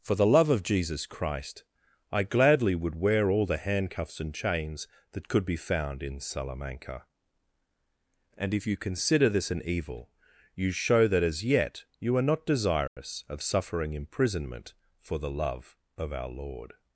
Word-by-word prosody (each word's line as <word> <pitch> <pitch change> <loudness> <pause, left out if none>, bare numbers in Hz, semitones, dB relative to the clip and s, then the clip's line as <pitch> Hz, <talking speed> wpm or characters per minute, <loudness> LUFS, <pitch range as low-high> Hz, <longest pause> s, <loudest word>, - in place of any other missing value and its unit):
For - - -1
the 105 - +5
love 155 +9 +7
of 125 -10 +3
Jesus 85 -6 -1
Christ, - - -6 0.5
I 105 -1 +2
gladly 120 0 +5
would 85 -1 -4
wear 105 +1 +4
all 105 +2 +3
the - - -1
handcuffs 100 -2 -3
and 80 -1 -6
chains 80 -1 -3 0.2
that - - -10
could 105 -3 +2
be 90 - -2
found 75 -6 -3
in 70 0 -7
Salamanca. 65 0 -8 1.3
And 100 0 -3
if 105 -1 -1
you 105 -3 -1
consider 110 - +3
this 100 -4 0
an 85 -3 -3
evil, 75 -9 -5 0.5
you 95 0 -1
show 115 +5 +5
that 90 -4 +3
as 85 +2 0
yet 135 +5 +1
you 120 +3 +1
are 125 +2 +2
not 155 +1 +1
desirous 95 - -1
of - - -8
suffering 80 -3 -1
imprisonment 75 - -3 0.2
for 80 - -6
the 70 -1 -5
love 70 -4 -5 0.2
of 80 -2 -6
Our 65 -2 -6
Lord." 70 +1 -11
90 Hz, 165 wpm, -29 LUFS, 75-105 Hz, 1.3 s, love